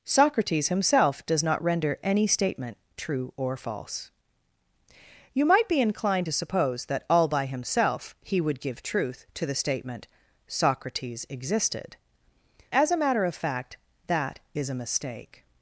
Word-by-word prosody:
Socrates 220 - +4
himself 180 - +4
does 160 -1 +2
not 160 0 0
render 170 -4 +1
any 205 +2 +3
statement 135 - 0 0.2
true 130 -4 -4
or 130 -1 -2
false. 130 - -8 1.2
You 280 +2 +3
might 390 +7 +6
be 335 -5 +3
inclined 205 -6 +1
to 160 - -5
suppose 140 -9 0
that 135 -1 -3
all 165 -1 +6
by 140 -2 0
himself 135 - -1
he 190 -3 0
would 150 -5 -2
give 130 -4 -6
truth 125 0 -3
to - - -3
the 140 -3 -3
statement 130 -5 -3 0.4
"Socrates 125 -3 -1
existed," 140 - -2 0.7
as 300 +5 +4
a 350 - +3
matter 260 - +2
of 175 - -2
fact 130 -5 -5 0.3
that - - -1
is 145 -2 -3
a 135 - -4
mistake. 120 -2 -5
155 Hz, 145 wpm, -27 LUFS, 130-200 Hz, 1.2 s, might